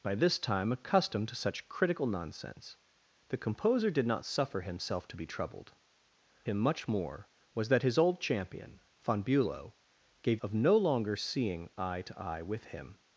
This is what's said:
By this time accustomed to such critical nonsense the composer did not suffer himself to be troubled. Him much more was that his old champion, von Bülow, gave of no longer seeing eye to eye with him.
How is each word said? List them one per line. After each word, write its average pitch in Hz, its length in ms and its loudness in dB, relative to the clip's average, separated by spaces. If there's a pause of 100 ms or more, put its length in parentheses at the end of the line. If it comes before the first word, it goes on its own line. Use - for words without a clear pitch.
By 101 120 0
this 160 240 2
time 104 320 0
accustomed 127 580 0
to - 60 -12
such - 340 -4
critical 170 380 0
nonsense - 720 -6 (520)
the 127 80 -2
composer 214 520 0
did 147 160 2
not 113 200 0
suffer - 360 -2
himself 90 460 -4
to - 80 -14
be 87 100 -6
troubled. - 460 -8 (720)
Him 101 160 -2
much 131 280 0
more 87 440 -4 (240)
was 113 160 0
that 123 120 6
his 123 140 2
old 175 240 4
champion, - 600 -4 (200)
von 104 240 0
Bülow, 104 480 0 (480)
gave 113 220 2
of 98 100 -4
no 139 240 4
longer 120 400 2
seeing 90 600 -2
eye 92 260 -4
to - 160 -14
eye 82 240 -6
with 104 220 -6
him. 113 340 -14 (180)